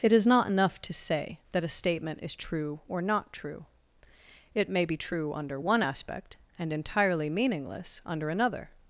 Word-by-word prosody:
It 225 Hz, -, +5 dB
is 225 Hz, -1 st, +8 dB
not 245 Hz, 0 st, +7 dB
enough 195 Hz, -3 st, +2 dB
to -, -, -5 dB
say 160 Hz, -1 st, -1 dB
that 180 Hz, -2 st, +1 dB
a -, -, -1 dB
statement 160 Hz, 0 st, 0 dB
is 165 Hz, -5 st, -2 dB
true 150 Hz, -2 st, -4 dB
or 180 Hz, -1 st, -3 dB
not 210 Hz, +3 st, 0 dB
true. -, -, -10 dB, 0.9 s
It 205 Hz, -2 st, +2 dB
may 180 Hz, -2 st, +2 dB
be 165 Hz, -2 st, -2 dB
true 155 Hz, -2 st, -3 dB
under 140 Hz, -2 st, -6 dB
one 215 Hz, +10 st, +3 dB
aspect 145 Hz, +6 st, -4 dB, 0.2 s
and 160 Hz, -2 st, -3 dB
entirely 160 Hz, 0 st, +1 dB
meaningless 185 Hz, -, -2 dB
under 155 Hz, -2 st, -4 dB
another. 235 Hz, +9 st, 0 dB
170 Hz, 175 wpm, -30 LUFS, 155-200 Hz, 0.9 s, is